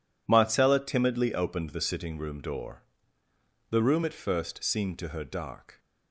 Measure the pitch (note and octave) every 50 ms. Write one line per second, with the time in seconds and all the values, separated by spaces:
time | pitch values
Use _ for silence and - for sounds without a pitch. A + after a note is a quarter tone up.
0 | _ _ _ _ _ - A#2 A2+ G#2+ A2 - - C3 C3+ C#3 C3+ C#3 - - B2+
1 | B2 B2+ A#2+ A#2+ B2 A#2+ - F2+ F2+ D#2+ - F2 E2 D#2 - E2+ - - F2+ D#2+
2 | E2+ E2 D#2+ D2+ D2+ D2+ D2 C#2+ C2+ D2+ C#2+ C2 A#1+ A1+ A1 - _ _ _ _
3 | _ _ _ _ _ _ _ _ _ _ _ _ _ _ A2+ A2+ A2 B2+ D3+ E3+
4 | E3 D#3 - - - G2+ F2+ E2+ E2 - - - - - - G#2+ G#2 F#2+ E2+ -
5 | F2+ D#2 D#2+ D#2+ D2+ C#2 - F2+ D#2 C#2 A1+ G1+ - - - _ _ _ _ _
6 | _ _